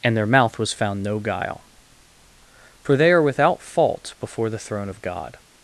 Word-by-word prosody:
And 120 -2 +2
their 105 - +1
mouth 120 0 +4
was 110 -2 -2
found 100 -2 -4
no 105 +1 -3
guile: 105 -1 -5 1.2
for 140 - +3
they 160 +4 +6
are 175 -1 +7
without 140 -4 +2
fault - - -1
before 115 -1 -5
the 110 - -7
throne 100 -1 -8
of 95 +3 -13
God. 90 -1 -9
110 Hz, 180 wpm, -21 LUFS, 105-125 Hz, 1.2 s, are